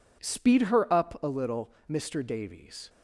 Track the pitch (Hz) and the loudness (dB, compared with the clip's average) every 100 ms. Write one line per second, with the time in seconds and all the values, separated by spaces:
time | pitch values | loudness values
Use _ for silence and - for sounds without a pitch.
0 | _ _ - - 247 247 208 233 - 170 | _ _ -10 0 4 4 4 2 4 2
1 | 165 - 147 135 123 117 110 _ - 151 | 2 -6 -4 -2 -2 -4 -6 _ -6 -6
2 | - 156 123 113 101 85 71 - - _ | -4 -6 -4 -6 -6 -12 -18 -18 -18 _